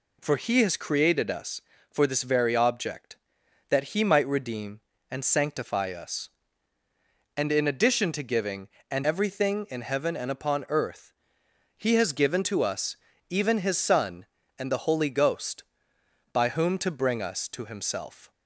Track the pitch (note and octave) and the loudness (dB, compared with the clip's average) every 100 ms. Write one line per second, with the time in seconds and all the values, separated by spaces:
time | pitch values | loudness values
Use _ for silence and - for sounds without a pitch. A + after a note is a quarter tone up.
0 | _ _ - C#3+ - B3 G#3 - - D3 | _ _ -2 0 2 2 2 0 0 2
1 | D#3+ D#3 G#2 F#2 - - _ _ _ - | 4 2 0 -4 -8 -14 _ _ _ 0
2 | C#3+ B2+ B2+ B2+ A#2+ A#2 A#2+ A#2+ G#2+ F2 | 2 2 2 2 4 4 2 2 -8 -8
3 | _ - _ _ _ _ _ C3+ C#3 G#3 | _ -20 _ _ _ _ _ 0 2 0
4 | G#3+ D3 C3 C#3 A#2+ A2 G#2 G#2+ _ _ | 4 4 4 -2 -2 -6 -8 -12 _ _
5 | _ C3 - D3+ D3 C#3 A#2+ G2+ F#2+ F2 | _ -6 0 0 0 -4 -4 -2 -2 -8
6 | D#2+ - - _ _ _ _ _ _ _ | -10 -10 -12 _ _ _ _ _ _ _
7 | _ _ _ - D3 D3+ D3 C3+ A#3 - | _ _ _ -4 2 2 2 2 2 2
8 | F#3 D3+ B2 A#2 G2+ G2 F#2+ _ _ C3+ | 0 -2 0 0 0 -6 -12 _ _ -2
9 | C#3+ E3+ G3+ - G3+ G3+ G3+ B2+ A#2 C3+ | -2 0 -2 0 -2 -2 -6 -10 -4 -4
10 | D#3+ E3 B2 C3+ D3 C#3+ - D#3 G2+ - | -2 -4 -6 -4 -2 -2 0 -2 -2 -8
11 | - _ _ _ _ _ _ _ A3 A3+ | -20 _ _ _ _ _ _ _ 0 2
12 | G#3+ C#3 C#3 F3 F#3+ F#3+ G#2+ F#2+ - - | 2 2 2 2 0 0 0 -2 -8 -10
13 | _ _ _ F#3 G3+ A3 F#3 F3 - E3+ | _ _ _ -2 0 0 0 -2 2 2
14 | G2+ F2 - _ _ - C3 C3+ - D#3+ | 2 -8 -18 _ _ -10 -4 -2 0 0
15 | D3+ C3 C#3+ G2 - - _ _ _ _ | 0 2 2 2 -8 -10 _ _ _ _
16 | _ _ _ A#2+ A#2+ D#3 E3+ F#3 F#3 C#3 | _ _ _ 0 0 2 0 0 -4 0
17 | C3 A#2 F#2 G2+ - - G#2+ G#2+ - F#2+ | -2 0 -4 -6 -10 -10 -10 -8 -6 -6
18 | - - - _ | -8 -16 -20 _